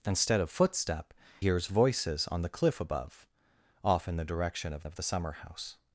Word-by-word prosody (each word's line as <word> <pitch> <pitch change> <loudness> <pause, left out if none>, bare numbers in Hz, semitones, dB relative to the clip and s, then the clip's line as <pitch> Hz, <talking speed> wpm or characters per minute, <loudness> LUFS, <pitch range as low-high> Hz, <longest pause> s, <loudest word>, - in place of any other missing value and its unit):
Instead 100 +2 +4
of 85 - -2
footstep, 180 - +1 0.3
hears 90 -3 +2
voices 100 - +3
on 85 -1 -3
the 85 - -3
cliff 165 - +1
above, - - -6 0.6
off - - +3
in 85 -2 -3
the 80 - -3
direction 85 0 -3
of 75 +1 -10
of 75 +3 -11
the 95 - -8
summer 85 -5 -2
house. - - -11
90 Hz, 180 wpm, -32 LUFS, 85-100 Hz, 0.6 s, Instead